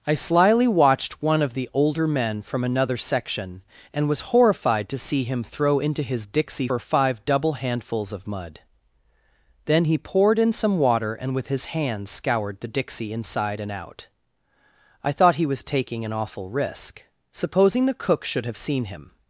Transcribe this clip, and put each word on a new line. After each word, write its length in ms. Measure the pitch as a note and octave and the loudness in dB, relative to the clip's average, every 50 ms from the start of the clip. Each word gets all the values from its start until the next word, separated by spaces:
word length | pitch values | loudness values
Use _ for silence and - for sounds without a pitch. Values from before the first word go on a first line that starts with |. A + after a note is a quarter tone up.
| _ | _
I 80 | - D#3 | -2 -2
slyly 520 | - - - E3+ E3+ F3+ G3+ A3+ A#3+ B3 | -2 0 2 4 6 6 6 6 4 4
watched 540 | B3 G#3 E3+ D3 C3+ C3+ - - - - _ | 4 4 6 6 6 6 2 -2 -10 -8 _
one 220 | - D#3 D#3 D#3 D3+ | 0 0 2 2 2
of 100 | C3 A#2 | 0 -2
the 160 | C3+ B2+ - - | -6 -6 -2 0
older 320 | C3+ D3 D3+ D3 D#3+ D#3+ | 2 2 2 2 0 0
men 340 | D#3 D3+ C3+ A#2+ A2+ G#2+ G#2+ | 0 0 0 0 -2 -2 -4
from 220 | G#2 - - B2+ B2 | -6 -4 -4 -2 -2
another 340 | B2 B2 C3 C3+ B2 B2+ | 0 0 0 0 0 -2
section, 640 | A#2 - - C#3 B2 - - - - G2 F#2 F2+ F#2 _ _ _ - - _ - | -6 -4 -2 -2 -2 -2 -4 -8 -8 -8 -10 -12 -16 _ _ _ -20 -20 _ -4
and 160 | D3 D3+ D3 | -2 0 0
was 200 | D3 - - - | -2 -4 -4 2
horrified 600 | - A#3+ B3 A3 F#3 - - C3 A2+ G#2+ G#2+ - | 4 6 6 6 4 2 0 0 0 0 -2 -4
to 80 | C#3 | -8
see 260 | C3+ - - D3+ C#3 B2+ | -8 -4 -2 -2 -2 -2
him 180 | A2+ C3 B2 A2 | -2 -4 -4 -6
throw 360 | - - - D3 C#3+ D3 C#3 | -8 -4 -2 0 2 2 2
into 220 | - D3+ D3 D#3 | 0 -2 -2 -2
his 240 | C#3+ A2 C3 A#2 G#2+ | -4 -4 -4 -6 -6
dixie 420 | G#2 - D3+ D3+ - - - C3+ B2 | -2 -2 -2 -2 -2 -4 -6 -2 -2
or 60 | B2+ A#2 | -2 -4
five 460 | - - - C#3+ C3+ C3 B2+ A2 _ | -2 0 2 2 2 2 0 -2 _
double 300 | - C#3 C#3 D3 D#3+ D3 | 0 0 2 2 -2 -2
handfuls 580 | A#2+ C3 B2 A#2+ A#2+ A2+ - A#2 A2 G#2 G2 | -2 -4 -4 -4 -4 -4 -4 -4 -4 -4 -4
of 160 | A2 F#2 - G#2 | -8 -10 -8 -8
mud. 320 | G#2 F#2+ F2 E2 D2+ - _ _ _ _ _ _ _ _ _ _ _ _ _ _ _ _ _ _ _ _ _ | -8 -8 -8 -12 -16 -20 _ _ _ _ _ _ _ _ _ _ _ _ _ _ _ _ _ _ _ _ _
Then 220 | - D3+ E3 E3+ | 2 2 2 4
he 120 | D#3 D#3+ D3 | 2 0 0
poured 400 | _ - - F#3+ G3 G#3 A3 G#3+ | _ 0 2 4 4 4 4 4
in 140 | A3+ A3+ | 2 2
some 260 | A3 - - G#3+ G3 F3 | 0 0 0 0 2 4
water, 360 | C#3+ B2+ A#2 A2+ A2 G#2+ A2 | 4 4 4 2 0 -2 -4
and 200 | - - C3 C3 | -4 -6 -4 -4
with 140 | C3 B2 - | -4 -2 -4
his 180 | C#3 C3 - | -4 -6 -4
hands 460 | - - D#3+ D3+ C3 A2+ G2+ G2+ G2 | -6 -4 -4 -2 -2 -4 -6 -8 -10
scoured 480 | - - - C3+ A#2+ A2+ G#2 G2+ G2+ _ | -12 -6 -2 -2 -2 0 -2 -4 -8 _
the 80 | - A2 | -12 -6
dixie 440 | - C#3 B2+ - - - A#2 G#2 | -4 -6 -6 -6 -8 -8 -8 -6
inside 460 | A2 A#2 A2 - - B2 G#2+ G#2 G#2 G#2 | -6 -8 -8 -6 -4 -4 -2 -2 -4 -6
and 140 | G#2 G#2 | -6 -6
out. 340 | G2+ F#2+ E2+ - - - - _ _ _ _ _ _ _ _ _ _ _ _ _ _ _ _ _ _ _ | -6 -8 -10 -12 -16 -20 -20 _ _ _ _ _ _ _ _ _ _ _ _ _ _ _ _ _ _ _
I 80 | - C#3 | -4 -4
thought 240 | C#3+ - F#3 F3+ D3+ | 2 6 6 6 6
he 120 | C#3+ E3 | 4 -2
was 180 | C#3 C#3 B2+ - | -2 -2 -4 -4
taking 400 | - - C3+ B2 - A#2+ A2+ A2+ | -2 -2 -2 -2 -2 -6 -6 -4
an 80 | A2 | -4
awful 360 | A2 A2 A2 G#2 - G#2+ F#2+ F#2 | -4 -4 -4 -6 -8 -12 -10 -6
risk. 540 | G#2+ C#3+ C3 - - - - - - - - _ _ _ _ _ | -4 -4 -4 -4 -6 -10 -14 -16 -16 -18 -20 _ _ _ _ _
Supposing 540 | _ - - E3 - F#3 G3 G3 - B3 B3+ | _ -6 -6 0 4 4 4 4 4 2 0
the 80 | C4 - | 0 0
cook 300 | _ - - E3 - - | _ 0 0 0 0 0
should 220 | - - C3+ A2 | -4 -4 -4 -4
have 100 | A#2+ A2 | -4 -8
seen 280 | - - - C#3+ C3 A#2 | -8 -6 -4 -2 -2 -2
him! 260 | F#2+ F#2 D#2 C#2+ C#2+ _ _ _ | -4 -8 -14 -16 -20 _ _ _